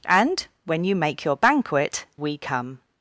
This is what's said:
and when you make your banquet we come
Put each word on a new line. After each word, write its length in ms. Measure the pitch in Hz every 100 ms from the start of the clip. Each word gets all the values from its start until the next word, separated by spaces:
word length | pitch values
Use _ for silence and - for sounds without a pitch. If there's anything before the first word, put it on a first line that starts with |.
and 420 | - 180 254 359 - _
when 180 | - 160
you 120 | 180
make 280 | 196 151 131
your 140 | 156 139
banquet 680 | 233 294 - 143 147 - -
we 220 | - 147 147
come 420 | - 127 123 131 _ _